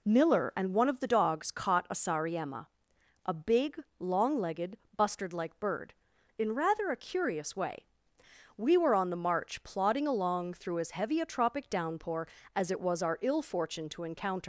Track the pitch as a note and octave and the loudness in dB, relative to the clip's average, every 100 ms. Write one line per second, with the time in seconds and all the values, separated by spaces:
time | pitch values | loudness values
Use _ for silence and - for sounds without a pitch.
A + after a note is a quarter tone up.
0 | G#3 A3+ D#4+ G3+ B2 - F#3+ F#3+ C4 C4 | 6 6 6 4 2 -2 0 2 2 0
1 | B3 A3+ E3 D#3+ - - - F3+ - - | 2 4 4 0 -6 -4 2 2 2 -2
2 | - D#3+ D#3+ E3 D3 B2 - _ _ _ | 0 0 -2 -4 -6 -8 -12 _ _ _
3 | _ _ - E3 D#3 A#3 D4 D4+ - _ | _ _ -6 -4 2 2 2 -6 -18 _
4 | F3+ F#3 B3 D4 E3+ D#3 F3 G#3 _ - | -2 0 2 0 -2 -4 -8 -10 _ -2
5 | G#3 - F#3+ F3 E3 _ G#3 E3 - _ | 0 0 -6 -6 -8 _ -4 -4 -8 _
6 | _ _ _ - G#3+ A#3 E4+ G#4+ G4 A#3+ | _ _ _ -4 -2 0 2 2 -2 -4
7 | - F#4 D#4+ E3+ G3 F#3+ D#3+ - _ _ | -4 -2 -2 -2 -6 -4 -6 -6 _ _
8 | _ _ - - - - A#3 F4 D#4+ G3+ | _ _ -20 -20 -20 -4 4 6 6 4
9 | F3+ F3 F3 E3 - - - F#3+ F#3+ B3 | 2 0 0 0 -2 -14 -8 0 2 2
10 | D4 A#3 F3+ F3+ F3 F3 - E3+ E3 E3+ | 0 0 0 0 -4 -8 -4 -4 -4 -4
11 | A3 D#4 D#4+ - A#3 C#4+ - F#3+ E3 D#3+ | -2 -2 -2 0 0 0 -4 -4 -2 -6
12 | - D#3+ E3 - - G3 F3+ F#3+ F3+ E3+ | -6 -6 -6 -14 -8 -4 -2 0 0 0
13 | E3+ E3 B3 D#4 - F3+ D#3+ - D#3 - | -2 0 0 -2 -2 -4 -4 -6 -8 -8
14 | E3 E3 G3+ F#3+ | -10 -6 -4 -4